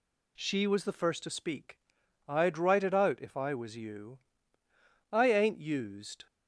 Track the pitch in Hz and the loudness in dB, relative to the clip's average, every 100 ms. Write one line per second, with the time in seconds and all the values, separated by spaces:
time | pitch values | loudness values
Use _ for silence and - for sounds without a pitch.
0 | _ _ _ - - 196 202 202 - - | _ _ _ -10 -2 0 2 0 -2 -2
1 | 170 156 165 - 185 139 - - _ _ | -2 -2 -10 -8 -6 -8 -10 -20 _ _
2 | _ _ - 147 175 160 180 202 190 196 | _ _ -2 2 2 4 4 4 4 4
3 | 196 127 113 139 139 135 117 117 110 104 | 2 0 -6 -6 -4 -4 -6 -10 -10 -10
4 | 107 131 _ _ _ _ _ _ _ _ | -14 -18 _ _ _ _ _ _ _ _
5 | _ 214 254 208 214 - 151 143 107 101 | _ 2 4 4 2 0 -4 -4 -4 -10
6 | 101 - - _ | -16 -18 -20 _